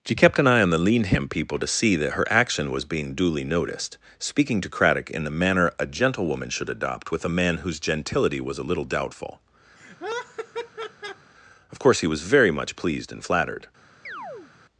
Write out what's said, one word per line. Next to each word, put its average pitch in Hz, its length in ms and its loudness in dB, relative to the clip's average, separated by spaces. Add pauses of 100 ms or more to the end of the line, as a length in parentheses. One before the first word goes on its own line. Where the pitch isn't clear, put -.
She - 120 -2
kept - 240 6
an 143 80 6
eye 120 140 6
on 90 100 6
the 80 80 4
Leanham 90 500 2
people 73 300 -4
to 73 80 -2
see 107 300 2
that 73 160 -2
her - 160 0
action 104 420 0
was 69 140 -4
being 76 280 -4
duly 80 300 0
noticed, 76 540 -4 (220)
speaking 135 420 0
to 82 80 -6
Craddock 73 420 2
in 78 120 -4
the 76 80 -4
manner 90 480 2
a 73 60 0
gentlewoman 76 640 -2
should - 200 -6
adopt 64 440 -6
with 80 140 -4
a 85 100 -2
man 87 240 2
whose 78 220 -6
gentility 78 600 0
was 69 160 -6
a 69 60 -6
little 78 220 -2
doubtful. - 560 -6 (2250)
Of - 80 -18
course 123 220 6
he 87 80 -2
was 78 140 -2
very 110 280 4
much 71 260 -4
pleased 71 360 -4
and 55 120 -14
flattered. 82 440 -2 (1120)